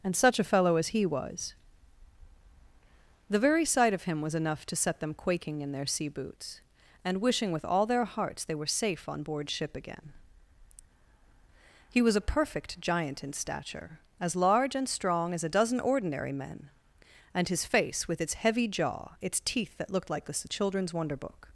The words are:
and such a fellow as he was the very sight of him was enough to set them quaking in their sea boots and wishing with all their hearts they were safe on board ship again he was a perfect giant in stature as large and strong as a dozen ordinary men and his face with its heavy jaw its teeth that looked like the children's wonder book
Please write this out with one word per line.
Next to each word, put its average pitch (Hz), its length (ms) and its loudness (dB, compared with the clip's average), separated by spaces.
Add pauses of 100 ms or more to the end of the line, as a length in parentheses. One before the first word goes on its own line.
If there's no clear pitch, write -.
and 185 120 0
such 254 240 6
a 214 40 2
fellow 180 340 6
as 160 120 0
he 214 160 2
was - 480 -4 (1800)
the 202 100 2
very 302 260 6
sight 240 280 6
of 180 100 -2
him 156 180 0
was 156 140 -2
enough 160 300 0
to - 100 -8
set - 240 0
them 156 140 -4
quaking 156 480 -2
in 143 100 -6
their 139 140 -4
sea 147 240 -2
boots - 500 -10 (440)
and 185 180 -2
wishing 233 300 2
with 160 140 -2
all 196 200 4
their 240 200 2
hearts - 380 -4
they 160 120 -4
were 151 120 -4
safe 190 400 -2
on 147 160 -6
board 147 260 -4
ship - 260 -4
again - 380 -12 (1700)
he - 140 2
was 226 140 6
a 202 60 4
perfect - 580 -2
giant 170 440 -2
in 143 100 -8
stature - 680 -8 (200)
as 175 160 -2
large 208 400 4
and 269 120 -2
strong 175 460 0
as 165 100 -4
a 165 60 -2
dozen 226 300 2
ordinary 170 520 0
men 139 380 -8 (640)
and 180 160 0
his 180 160 -2
face - 420 2
with 170 140 -2
its 160 140 -2
heavy 226 320 2
jaw 160 540 -2
its - 220 -2
teeth - 340 -2
that - 120 -6
looked 190 200 -2
like 151 160 -4
the - 220 -6
children's 190 460 0
wonder 156 240 -2
book - 380 -14